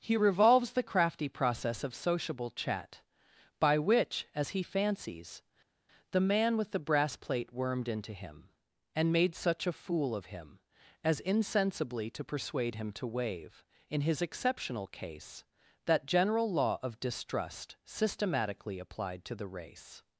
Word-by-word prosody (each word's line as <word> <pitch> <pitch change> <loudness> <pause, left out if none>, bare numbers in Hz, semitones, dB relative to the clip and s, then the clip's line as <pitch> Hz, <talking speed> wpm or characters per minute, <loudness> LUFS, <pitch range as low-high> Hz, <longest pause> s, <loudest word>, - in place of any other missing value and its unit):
He 225 0 +2
revolves 220 +4 +7
the 250 - -1
crafty 170 -5 +2
process 120 -3 -1
of 130 -3 -4
sociable 145 -8 -2
chat, - - -5 0.6
by 150 -1 +6
which, 215 +11 +3
as 145 -1 -1
he 190 -2 -1
fancies, 195 - -3 0.7
the 185 - +3
man 215 +4 +4
with 215 -3 -2
the - - 0
brass 150 -2 +2
plate 120 -1 -4
wormed 130 0 -2
into 110 -1 -4
him, 90 -7 -13 0.5
and 160 +1 +3
made 170 +1 +4
such 170 +1 0
a - - +2
fool 150 -8 -2
of 100 -5 -7
him - - -13 0.5
as 160 -2 +3
insensibly 190 - 0
to - - -8
persuade 130 -5 -3
him 110 -1 -6
to 125 - -6
waive, 115 -7 -5 0.2
in 150 - -1
his 155 0 +1
exceptional 165 - -2
case, - - -11 0.4
that - - +3
general 210 +7 +3
law 170 - +2
of 120 -4 -5
distrust 125 -1 -5
systematically 110 - -2
applied 90 0 -7
to 120 - -7
the 105 -1 -7
race. 90 -4 -13
150 Hz, 150 wpm, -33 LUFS, 115-190 Hz, 0.7 s, revolves